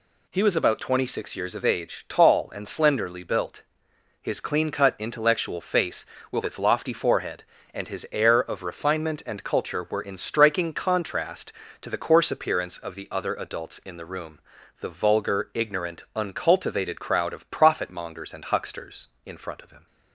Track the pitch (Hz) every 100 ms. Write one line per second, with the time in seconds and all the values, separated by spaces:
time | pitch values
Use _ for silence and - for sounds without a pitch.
0 | _ _ _ 185 208 165 123 110 - 127
1 | 131 - - 98 92 101 117 92 85 -
2 | - - 160 98 - 104 104 - 151 135
3 | 90 87 87 113 90 - _ _ _ _
4 | _ _ - 104 - 151 156 - 139 -
5 | 110 117 113 113 - 87 - 123 92 -
6 | - - - 120 95 - 101 120 - 117
7 | 123 101 85 78 - _ _ - 95 98
8 | - 107 113 120 117 101 90 - 147 156
9 | 160 151 - 107 - 139 - 92 87 101
10 | 101 95 - - 147 151 170 151 - 180
11 | 170 85 80 85 - - - - 120 107
12 | - 160 - - - 90 90 - 107 92
13 | 98 98 95 101 92 85 82 - 95 87
14 | 82 92 80 78 _ - - _ 92 87
15 | 107 107 104 101 - 117 110 95 87 82
16 | - 113 104 - - 185 120 101 90 85
17 | - 92 87 85 - - 156 156 - 90
18 | 85 82 80 80 - 104 - - - -
19 | - _ - 82 - 82 - - _ _
20 | _